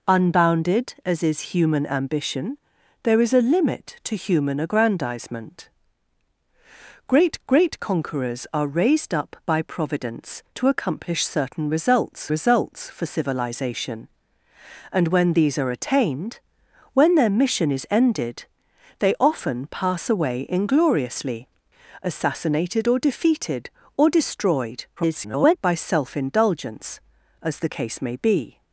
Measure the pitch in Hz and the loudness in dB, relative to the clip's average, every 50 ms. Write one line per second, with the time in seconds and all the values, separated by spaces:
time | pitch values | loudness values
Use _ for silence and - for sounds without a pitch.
0 | _ - 185 185 185 180 156 180 170 170 170 165 160 175 185 233 247 - - - | _ 2 2 4 4 4 4 4 4 4 2 2 2 2 0 0 -2 -4 -14 -8
1 | _ 180 175 160 175 160 151 - - - - 180 165 156 156 147 143 - 143 135 | _ -4 -2 0 0 0 0 -2 -6 -4 0 2 2 2 2 0 0 -2 -2 -4
2 | 135 131 156 147 - - - 131 139 214 285 _ _ _ _ _ _ _ _ _ | -2 -2 -4 -4 -4 -4 -6 -6 -6 -6 -8 _ _ _ _ _ _ _ _ _
3 | - 233 220 226 240 220 254 254 233 240 311 381 349 214 131 - - - - - | 0 2 2 4 4 4 4 2 4 4 2 2 2 0 0 -4 -10 -18 -20 -12
4 | _ - 220 185 - - 185 151 143 139 139 143 156 165 214 214 226 226 202 165 | _ -6 -6 -6 -2 0 0 2 2 0 -2 -2 -4 0 2 2 2 2 0 -2
5 | 143 120 120 120 - - 120 117 110 - _ - - _ _ _ _ _ _ _ | -4 -4 -6 -8 -8 -10 -10 -10 -10 -12 _ -20 -20 _ _ _ _ _ _ _
6 | _ _ _ _ _ _ _ _ _ _ _ _ _ - - - - - - - | _ _ _ _ _ _ _ _ _ _ _ _ _ -20 -20 -20 -20 -20 -20 -20
7 | _ - 254 285 359 330 - - _ - 254 302 370 320 - _ - - 196 170 | _ 2 4 4 4 4 0 -8 _ 2 4 4 4 2 -2 _ -4 -2 -2 -2
8 | 151 - 165 143 127 123 120 123 - - - 151 147 143 139 165 185 254 311 302 | -2 -2 -4 -4 -4 -4 -4 -6 -8 -6 -4 -2 -2 -2 0 0 2 2 2 2
9 | - - 175 151 143 _ - - _ - 160 160 160 - - - 160 143 151 139 | 0 -2 -2 -4 -4 _ -14 -10 _ 0 0 0 -2 -4 -4 -6 -4 -4 -4 -4
10 | - 117 117 - - - - - _ _ _ - 254 262 262 - - 196 156 - | -4 -6 -8 -8 -10 -10 -10 -10 _ _ _ 0 0 0 0 0 -2 -4 -4 -4
11 | - - 170 - - - - 165 135 127 - - 151 147 151 160 - 247 254 233 | -4 -6 -4 -4 -4 -2 -2 -2 -4 -2 -4 -4 -2 -2 -2 0 2 2 2 2
12 | 143 - _ - - - 151 156 - 240 247 214 127 - _ - - - - - | 0 -4 _ -10 -4 -4 -4 0 2 2 2 2 0 -4 _ -12 -14 -12 -8 -8
13 | 170 - - 165 139 139 131 127 123 120 120 - 135 127 117 - - - 117 110 | -6 -4 -4 -4 -4 -2 -2 -4 -4 -4 -4 -4 -6 -6 -6 -8 -8 -8 -8 -10
14 | 123 _ _ _ _ _ _ _ _ _ _ _ - - - - - - - 180 | -10 _ _ _ _ _ _ _ _ _ _ _ -20 -20 -20 -20 -16 -4 0 0
15 | 175 160 175 180 175 175 160 165 156 147 135 151 135 127 123 - - - 269 277 | 2 2 2 2 2 4 4 4 2 2 2 0 -2 -2 -2 -4 -4 0 0 2
16 | 240 170 131 139 180 226 - - _ _ _ _ _ _ _ _ _ _ _ 262 | 2 0 -2 -4 -6 -8 -10 -12 _ _ _ _ _ _ _ _ _ _ _ 4
17 | 294 339 359 320 247 214 196 220 277 247 - - 180 147 139 131 - _ 202 226 | 4 6 6 4 4 4 4 2 2 2 2 0 0 0 0 -2 -2 _ 2 4
18 | 254 254 202 - 123 117 120 - - _ _ _ _ _ _ _ _ - _ _ | 4 4 2 0 -4 -6 -8 -12 -18 _ _ _ _ _ _ _ _ -20 _ _
19 | - 190 - _ - - - - - 165 120 120 135 - - - 190 185 185 170 | 0 0 2 _ 2 2 2 0 -4 -4 -4 -4 -6 -8 -6 -4 -2 -2 -2 -2
20 | - - 226 185 160 131 123 123 135 - 180 180 202 196 262 302 339 320 233 156 | -2 -2 0 0 0 -2 -2 -4 -4 -2 -2 0 0 2 2 4 4 4 2 2
21 | 127 120 - - - 135 120 113 123 _ _ _ _ _ _ _ - - - - | 0 -2 -6 -6 -6 -6 -6 -6 -10 _ _ _ _ _ _ _ -20 -20 -20 -6
22 | - 180 - - - 147 - - - 165 147 151 180 175 - 226 214 233 247 254 | -6 -4 -2 0 -2 -2 -2 0 -2 0 0 0 0 0 -2 0 2 2 0 2
23 | - 294 - - - 330 311 - - - 143 123 - - _ _ _ - _ - | 2 0 -2 2 2 2 2 2 -2 -6 -6 -6 -8 -12 _ _ _ -10 _ 2
24 | 294 320 - 339 - - - - - 190 160 135 123 113 123 - - _ _ - | 2 4 4 2 0 0 -4 -2 0 0 2 2 -2 -4 -8 -12 -14 _ _ -2
25 | 165 165 156 - - 104 110 139 196 302 359 _ - 180 175 - - - 190 160 | -2 0 0 -2 -8 -4 0 4 4 4 4 _ 0 0 0 0 -2 0 0 0
26 | 131 - - 147 135 131 - 214 226 214 175 - - 117 110 - - - - - | 0 -2 -4 -4 -4 0 2 2 2 2 0 -2 -6 -10 -10 -8 -10 -10 -10 -10
27 | _ _ _ _ _ _ _ _ - 160 - - 175 151 - - 135 - - - | _ _ _ _ _ _ _ _ -6 -6 -4 -2 -4 -4 -2 -4 -4 -4 -4 -4
28 | 135 120 123 - - 226 208 160 117 - _ _ _ _ | -4 -6 -4 0 2 2 2 2 0 -6 _ _ _ _